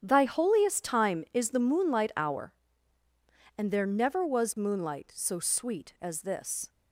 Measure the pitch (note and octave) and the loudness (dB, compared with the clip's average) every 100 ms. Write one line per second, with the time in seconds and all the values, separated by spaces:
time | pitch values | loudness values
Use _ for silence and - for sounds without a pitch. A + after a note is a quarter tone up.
0 | F#3+ C#4 C4+ - F4 A4 G4+ - - A#3 | 4 4 4 2 4 4 4 0 -2 2
1 | G#3+ E3+ - A#3+ A3+ B3+ A#3+ D#4+ F#4 A#3 | 2 0 -2 -2 0 0 2 2 2 2
2 | G#3+ - D3+ C#3+ - _ _ _ _ _ | 0 -2 -2 -4 -8 _ _ _ _ _
3 | _ _ _ _ - - G#3+ G3+ G3 G3+ | _ _ _ _ -18 -6 -2 0 0 2
4 | B3+ F#4 F4 B3 A3+ - G3+ G3 E3 C#3+ | 2 0 0 0 0 -2 -2 -2 -4 -6
5 | - - - F3 - - B3 F#3 - _ | -10 -8 -6 -4 -2 -2 -2 -8 -10 _
6 | F3 D#3 F#3+ F#3 - - - _ _ | -8 -8 -6 -8 -6 -8 -10 _ _